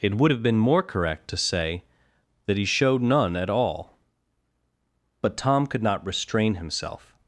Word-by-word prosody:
It 100 -1 0
would 150 +7 +5
have 130 -6 +1
been 115 -2 +2
more 135 +12 +4
correct 80 - -4
to - - -7
say 85 0 -1 0.6
that 100 - 0
he 100 - -1
showed 130 +5 +3
none 125 -7 +2
at 90 +2 -3
all. 100 - -2 1.2
But - - -2
Tom 140 +1 +2
could 110 - -4
not 100 -3 -1
restrain 110 +3 0
himself. 80 -4 -8
105 Hz, 165 wpm, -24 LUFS, 90-130 Hz, 1.2 s, would